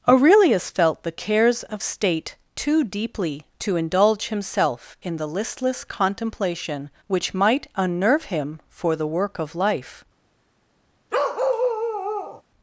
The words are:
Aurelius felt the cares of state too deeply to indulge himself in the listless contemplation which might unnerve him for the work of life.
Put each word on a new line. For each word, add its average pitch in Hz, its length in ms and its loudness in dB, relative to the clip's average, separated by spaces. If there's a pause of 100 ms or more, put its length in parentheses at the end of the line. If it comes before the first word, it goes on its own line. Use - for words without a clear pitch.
Aurelius 269 640 6
felt 165 320 0
the 170 80 -4
cares 220 520 0
of 202 200 -10
state - 560 -4 (180)
too 302 300 0
deeply 185 580 -6 (140)
to 190 180 -2
indulge 185 520 2
himself 185 760 -2
in 170 140 -4
the 156 120 -4
listless 226 560 -4
contemplation 185 1080 -4 (160)
which 180 260 -2
might 208 320 2 (100)
unnerve 190 500 0
him 151 340 -4 (100)
for 160 260 -2
the 151 120 -2
work 180 320 -4
of 156 160 -6
life. 180 480 -2 (2500)